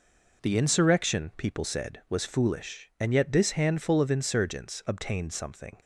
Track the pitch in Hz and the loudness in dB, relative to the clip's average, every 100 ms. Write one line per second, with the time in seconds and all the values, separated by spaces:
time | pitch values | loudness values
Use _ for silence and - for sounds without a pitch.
0 | _ _ _ _ 104 104 147 - 165 170 | _ _ _ _ -2 2 2 4 6 4
1 | - 98 76 - 107 - 80 - - - | 2 -2 -4 -4 -4 -4 -4 -6 -8 -14
2 | _ 90 - - 117 76 - - - _ | _ -4 -2 0 0 0 -8 -16 -20 _
3 | 113 131 139 147 196 - 156 160 - 160 | 2 2 4 2 2 2 0 0 2 2
4 | 139 135 - 120 90 69 - - - 101 | 4 0 0 0 0 -4 -10 -8 -6 -6
5 | - 98 85 - 73 - - - | -4 -4 -4 -8 -10 -12 -16 -16